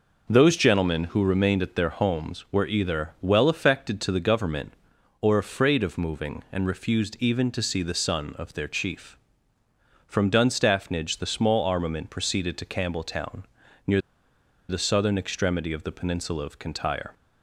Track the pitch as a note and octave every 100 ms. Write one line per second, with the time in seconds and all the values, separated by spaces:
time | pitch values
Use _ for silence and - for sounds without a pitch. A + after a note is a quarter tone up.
0 | _ _ - A2+ D#3+ - B2 G2+ F#2 E2
1 | E2+ G#2+ F#2+ F#2 G2 G2 F2+ - E2+ -
2 | G2+ E2 E2 E2 - G2+ E2 G#2 F2+ D#2+
3 | D2+ - F#2 G#2 C#3+ D#3+ C#3+ C3+ - G2
4 | - F#2 F2 A2 E2+ D2+ - - _ _
5 | _ _ G#2+ G#2 - - C3+ C#3+ F#2+ -
6 | E2+ D2+ D2+ - - F#2+ F#2+ F2+ - A2+
7 | G2+ - B2 A#2 B2+ A#2+ G#2+ F#2 E2+ F2
8 | - E2 D2 - - - D2+ - G2+ -
9 | - - _ _ _ _ _ _ _ _
10 | _ - G2+ A2+ B2 - A2+ G2 - E2+
11 | D#2+ - - - A2 A2 F2+ F2+ E2 D#2+
12 | - - - G2+ F2 E2+ - - F2+ E2
13 | D#2+ D#2+ D2+ F#2+ - _ - _ - G2
14 | - _ _ _ _ _ - F2+ - G#2
15 | G#2 G2 - - F#2 F2 E2 D#2 - -
16 | F2 F2 - D#2+ D2 - D#2+ D2+ D#2 C#2+
17 | - _ _ _